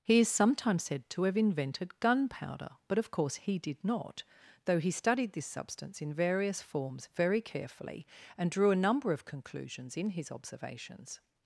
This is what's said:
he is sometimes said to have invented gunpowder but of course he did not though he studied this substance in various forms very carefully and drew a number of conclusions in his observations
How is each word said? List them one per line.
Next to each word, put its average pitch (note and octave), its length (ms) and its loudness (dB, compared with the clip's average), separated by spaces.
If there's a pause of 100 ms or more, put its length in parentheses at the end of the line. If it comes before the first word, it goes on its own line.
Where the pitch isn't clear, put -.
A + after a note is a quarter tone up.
he A3+ 160 8
is A3+ 80 8
sometimes G#3 560 4
said C#3 280 -6
to F3 120 -2
have F#3+ 140 2
invented F3 600 0
gunpowder B3 760 0 (100)
but G3 100 2
of A3+ 140 0
course C#3+ 240 0
he G3 240 -2
did D3 240 -6
not - 400 -4 (420)
though F3 140 4
he E3+ 120 2
studied A#3 420 0
this D3 120 -6
substance - 560 -10
in D3+ 120 -6
various F#3+ 480 0
forms C3 520 -6
very F#3 280 2
carefully - 680 -10 (300)
and F3 120 0
drew G3 220 4
a F#3+ 40 6
number G#3+ 360 2
of C#3+ 140 -2
conclusions C3 680 -10
in G3 160 -2
his E3+ 200 -6
observations - 880 -12 (260)